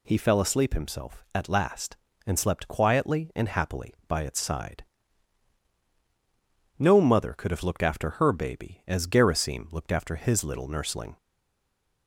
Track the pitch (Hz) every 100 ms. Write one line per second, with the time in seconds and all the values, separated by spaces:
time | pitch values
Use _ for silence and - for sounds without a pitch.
0 | - 208 - 104 92 139 135 - 71 -
1 | 64 - _ 95 - 98 73 - - -
2 | _ _ - 90 104 87 - - 107 131
3 | - 156 160 - 220 - 87 67 60 _
4 | _ 80 71 - - 69 - - - _
5 | _ _ _ _ _ _ _ _ _ _
6 | _ _ _ _ _ _ _ _ 147 202
7 | 147 110 - - - 87 90 - 82 -
8 | 78 - 156 87 69 - - 92 - 92
9 | 87 123 113 - - 64 78 80 - 80
10 | - 82 - 113 76 62 65 76 - -
11 | 55 - _ _ _ _ _ _ _ _